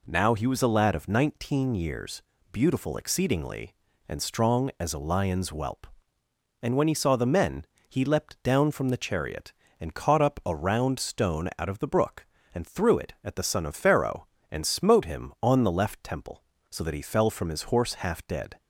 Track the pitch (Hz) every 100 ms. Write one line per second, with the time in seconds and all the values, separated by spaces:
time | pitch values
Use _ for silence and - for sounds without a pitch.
0 | - 85 110 107 120 131 127 107 107 82
1 | - 110 147 - - 143 131 107 82 60
2 | 50 - _ _ _ 101 156 139 - 62
3 | - - 180 90 65 53 57 _ _ _
4 | - 76 - - 113 123 139 - 82 78
5 | 76 92 98 92 90 78 71 - - -
6 | _ _ _ _ _ _ 117 131 156 151
7 | 143 127 120 190 101 67 - _ _ 131
8 | 131 151 _ - 123 131 151 - 131 123
9 | - 90 65 - - _ _ _ 82 -
10 | - 156 143 - - 78 87 110 131 131
11 | - - 101 78 90 - 87 98 - 185
12 | - - _ _ _ 90 82 - 226 120
13 | - - 101 - - 101 78 - 190 151
14 | 57 50 - _ _ 156 156 - 185 226
15 | 85 73 65 - 117 131 110 85 107 -
16 | - 73 - - _ _ _ - 80 73
17 | - 110 110 - 85 78 - 120 120 -
18 | 90 82 - 78 - -